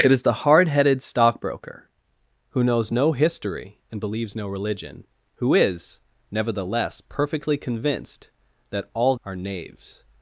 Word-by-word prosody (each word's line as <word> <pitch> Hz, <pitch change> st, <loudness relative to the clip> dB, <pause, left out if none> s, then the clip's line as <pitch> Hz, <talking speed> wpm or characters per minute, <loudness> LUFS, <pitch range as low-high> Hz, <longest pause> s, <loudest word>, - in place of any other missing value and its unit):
It 135 Hz, -, +7 dB
is 130 Hz, -2 st, +5 dB
the -, -, +4 dB
hard 155 Hz, +5 st, +6 dB
headed 140 Hz, -3 st, +4 dB
stockbroker, 115 Hz, -1 st, 0 dB, 0.6 s
who 125 Hz, -, +1 dB
knows 120 Hz, -3 st, +1 dB
no 135 Hz, +7 st, +3 dB
history 135 Hz, -, -1 dB
and 110 Hz, -, -7 dB
believes 110 Hz, +1 st, -5 dB
no 105 Hz, -2 st, -5 dB
religion, 100 Hz, +1 st, -6 dB, 0.3 s
who -, -, +1 dB
is, 85 Hz, -2 st, +1 dB, 0.3 s
nevertheless, 110 Hz, 0 st, -2 dB
perfectly 150 Hz, +1 st, -1 dB
convinced 130 Hz, +1 st, -4 dB, 0.4 s
that 100 Hz, -1 st, -4 dB
all 130 Hz, +3 st, +3 dB
are 95 Hz, -1 st, -8 dB
knaves. 95 Hz, -2 st, -10 dB
115 Hz, 135 wpm, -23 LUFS, 100-140 Hz, 0.6 s, It